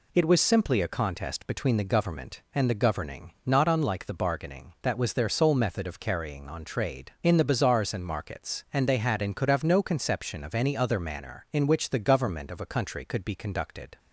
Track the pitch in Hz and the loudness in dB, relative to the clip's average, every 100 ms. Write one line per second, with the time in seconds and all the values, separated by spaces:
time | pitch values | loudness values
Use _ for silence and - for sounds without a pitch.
0 | _ 175 160 175 - 226 202 117 87 - | _ 2 4 4 6 4 4 2 2 0
1 | 104 85 73 - - - 135 113 95 113 | -2 -2 -6 -6 -8 -2 2 2 2 0
2 | 98 78 65 - _ 143 127 104 117 101 | 0 -8 -10 -16 _ 0 0 4 2 2
3 | 78 69 82 _ - 131 160 160 135 92 | -6 -8 -14 _ 0 2 2 2 0 -2
4 | - 90 92 80 76 67 69 - 127 113 | -6 -2 -2 -2 -8 -12 -16 -6 -4 0
5 | 123 - 113 - 156 139 104 - 87 - | 0 0 0 2 4 4 2 -2 -6 -6
6 | - 87 80 69 69 82 80 - 95 95 | -4 -2 -4 -10 -12 -12 -6 -4 -4 -6
7 | - _ 170 170 139 127 135 120 101 101 | -16 _ 4 4 4 4 4 4 2 -4
8 | 90 76 - - - - - 143 131 131 | -4 -6 -8 -14 -10 -12 -4 0 2 2
9 | 120 107 101 - 135 139 156 185 - 160 | 2 0 -2 -2 0 2 2 2 2 -4
10 | - 95 - - 76 117 135 123 123 107 | -2 -4 -4 -8 -4 -2 -2 0 0 0
11 | 82 76 - 123 _ 151 143 156 - 127 | -2 -6 -10 -16 _ 0 2 2 2 -2
12 | 104 135 120 80 71 90 101 131 101 76 | 4 4 2 -4 -8 -8 -4 -4 -4 -8
13 | - 113 92 98 107 87 78 - - - | -6 -4 -4 -6 -4 -4 -4 -10 -14 -18
14 | _ | _